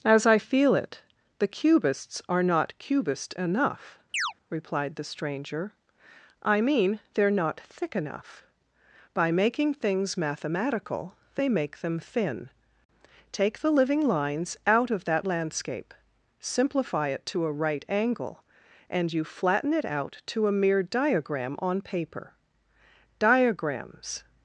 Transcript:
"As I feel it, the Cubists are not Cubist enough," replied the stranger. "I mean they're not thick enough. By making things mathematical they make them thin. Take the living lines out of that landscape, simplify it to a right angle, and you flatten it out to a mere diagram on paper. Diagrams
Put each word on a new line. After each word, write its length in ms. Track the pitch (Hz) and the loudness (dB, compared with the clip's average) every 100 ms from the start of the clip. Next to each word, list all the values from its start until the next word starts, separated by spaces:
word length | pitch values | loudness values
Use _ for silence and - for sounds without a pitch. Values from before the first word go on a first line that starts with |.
"As 200 | 220 220 | 6 6
I 120 | 226 220 | 6 4
feel 360 | - 262 277 | 4 2 4
it, 300 | 160 - - _ _ _ _ | 4 0 -14 _ _ _ _
the 100 | 202 | -4
Cubists 760 | - 311 320 151 135 - - - | 0 4 4 4 -2 -8 -14 -2
are 140 | 180 | 2
not 320 | 180 165 - - | 4 2 0 -6
Cubist 540 | - 277 170 135 - | -2 -2 0 -6 -8
enough," 680 | - 180 202 285 - - - _ - - - _ | -6 -2 0 -2 -4 -16 -20 _ -8 -8 -10 _
replied 460 | 160 - 151 143 147 | -10 -4 -4 -4 -6
the 80 | |
stranger. 680 | 147 - 151 139 143 151 202 _ _ _ - - - _ | -12 -8 -6 -6 -8 -8 -8 _ _ _ -20 -20 -20 _
"I 180 | - 208 | 0 2
mean 400 | 240 294 190 214 _ | 4 4 2 0 _
they're 180 | - 202 | 0 2
not 300 | 202 160 - | 2 0 -4
thick 340 | - - 339 202 | -16 -10 -4 -4
enough. 480 | 147 - - - _ _ _ _ _ - _ | -4 -10 -16 -20 _ _ _ _ _ -20 _
By 180 | - 165 | 0 2
making 440 | 170 214 - 294 285 | 4 2 2 -2 0
things 420 | 214 190 196 - | 0 0 -2 -2
mathematical 1000 | 151 147 156 170 254 220 - 113 185 _ _ - | -4 -2 -4 -2 -2 -4 -4 -6 -6 _ _ -4
they 120 | 269 | 0
make 320 | 196 147 - | 0 -2 -6
them 180 | 170 165 | -6 -6
thin. 520 | - 247 185 92 127 _ _ _ _ _ _ - _ | -4 -2 -2 -4 -12 _ _ _ _ _ _ -20 _
Take 280 | - 202 - | -2 -2 0
the 120 | 311 | 2
living 340 | 294 262 294 294 | 4 4 2 2
lines 520 | 165 143 147 175 - - | 2 0 -2 -6 -2 2
out 240 | 220 247 | 4 2
of 160 | 202 - | -2 0
that 200 | 160 | 0
landscape, 720 | 190 170 160 - - 117 - - _ _ _ _ | 0 -2 -2 -6 -8 -8 -10 -20 _ _ _ _
simplify 680 | - - 277 277 254 165 147 | -6 0 0 0 -2 -2 -2
it 160 | 135 - | -4 -4
to 180 | 180 160 | -2 -2
a 60 | |
right 340 | 147 156 151 - | 0 -2 -2 -2
angle, 560 | 202 233 233 127 - _ _ _ - _ | -2 0 -2 -6 -10 _ _ _ -20 _
and 240 | 180 170 | -2 0
you 100 | 160 | -2
flatten 480 | 156 - 180 196 285 | -4 -2 0 2 0
it 140 | 320 - | -2 -2
out 360 | 147 139 - - | -4 -6 -10 -8
to 220 | 226 214 | -2 0
a 40 | |
mere 300 | 202 196 196 | 2 2 2
diagram 720 | 185 240 294 190 - 143 127 143 | 0 -2 0 0 -2 -4 -4 -4
on 220 | 185 190 | -2 -4
paper. 520 | - 180 160 - - _ _ _ _ _ _ _ _ _ | -4 -6 -6 -10 -14 _ _ _ _ _ _ _ _ _
Diagrams 1040 | 214 254 247 190 151 127 - - - - _ _ | 4 4 4 2 -4 -4 -10 -14 -12 -14 _ _